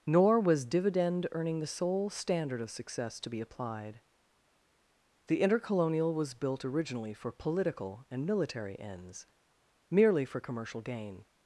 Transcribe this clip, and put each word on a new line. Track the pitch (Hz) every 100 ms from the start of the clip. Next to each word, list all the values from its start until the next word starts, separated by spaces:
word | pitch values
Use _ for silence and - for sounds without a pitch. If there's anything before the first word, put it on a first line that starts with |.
Nor | - 165 196 226
was | 185 151
dividend | 120 170 196 180 175 180 170
earning | 165 165 160
the | 156
sole | - 180 190 202
standard | - - 175 151 123
of | 113
success | - - - 117 -
to | 120
be | 117
applied. | 113 - 120 110 107 110 _ _ _ _ _ _ _ _ _ _ _ _ -
The | 160
Intercolonial | 196 220 - 190 165 160 160
was | 156 147
built | 123 139 131
originally | 131 147 156 123 110
for | 107 120
political | - 156 175 175 - 95 110 -
and | 127
military | 160 208 147 123 101 -
ends, | 107 90 90 - - _ _ _ _ _ _
merely | 180 220 170
for | 131 127
commercial | - 117 113 113
gain. | 110 120 104 95 - _